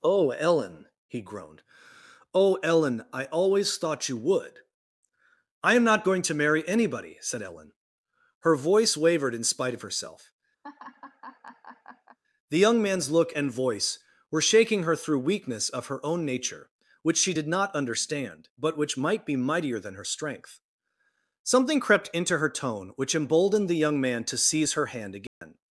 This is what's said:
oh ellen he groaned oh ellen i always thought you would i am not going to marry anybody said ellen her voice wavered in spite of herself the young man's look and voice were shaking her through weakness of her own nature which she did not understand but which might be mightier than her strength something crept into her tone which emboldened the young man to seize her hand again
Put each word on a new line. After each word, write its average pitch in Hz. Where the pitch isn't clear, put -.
oh 170
ellen 123
he 117
groaned 90
oh 190
ellen 151
i 131
always 196
thought 156
you 127
would 123
i 196
am 247
not 214
going 185
to 160
marry 151
anybody 143
said 113
ellen 82
her 165
voice 185
wavered 151
in 117
spite 127
of 107
herself -
the 151
young 220
man's 190
look 165
and 143
voice 117
were 156
shaking 220
her 160
through 147
weakness 127
of 127
her 135
own 165
nature 127
which 165
she 185
did 160
not 196
understand 120
but 151
which 147
might 170
be 147
mightier 131
than 98
her 101
strength -
something 262
crept 202
into 170
her 151
tone 104
which 135
emboldened 180
the 170
young 151
man 123
to -
seize 156
her 147
hand 104
again 90